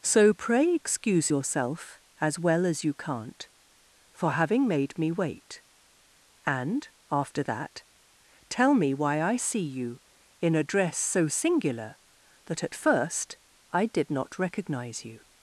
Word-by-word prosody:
So 215 -1 +8
pray 265 +11 +3
excuse 200 - +2
yourself 140 0 -2 0.2
as 155 +1 0
well 170 +1 +3
as 160 -4 -1
you 150 - +1
can't 140 -6 -9 0.6
for - - -1
having 220 +11 +3
made 140 -8 -1
me 160 0 +1
wait, 170 - -5 0.8
and, 220 - -2 0.2
after 145 0 -1
that, - - -7 0.7
tell 260 +3 +5
me 145 - +3
why 145 +2 0
I 220 +8 +2
see 240 -1 0
you 130 -5 -6 0.4
in 165 -2 +3
a 155 - +3
dress 180 +1 0
so 175 -4 +3
singular 150 - 0 0.5
that - - -5
at - - -5
first - - +1 0.4
I 180 +6 +3
did 225 - -1
not 140 +4 -4
recognize 155 - -5
you." 115 -1 -15
160 Hz, 140 wpm, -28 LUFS, 140-210 Hz, 0.8 s, So